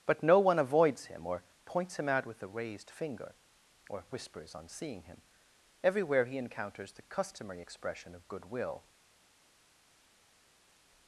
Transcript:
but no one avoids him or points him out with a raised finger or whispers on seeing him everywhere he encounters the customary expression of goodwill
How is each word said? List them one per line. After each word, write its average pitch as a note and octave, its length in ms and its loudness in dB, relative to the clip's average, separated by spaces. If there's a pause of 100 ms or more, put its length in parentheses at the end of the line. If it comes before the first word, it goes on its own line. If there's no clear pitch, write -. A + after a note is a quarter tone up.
but - 180 2
no E3+ 160 10
one F3+ 200 6
avoids D3 460 4
him E2 220 -10
or F2+ 160 -2 (220)
points F3+ 340 -4
him D3 100 -2
out C3 160 2
with A2+ 160 -10
a G2+ 60 -8
raised A2 420 -8
finger - 460 -10 (540)
or G2 220 -8
whispers - 440 -12
on D#2+ 140 -14
seeing A#2 340 -10
him - 200 -18 (600)
everywhere F3 400 4
he C3 140 -2
encounters G#2+ 560 -6
the - 80 -20
customary G2+ 600 -6
expression F2 540 -10
of F2 140 -18
goodwill G2 560 -6 (2250)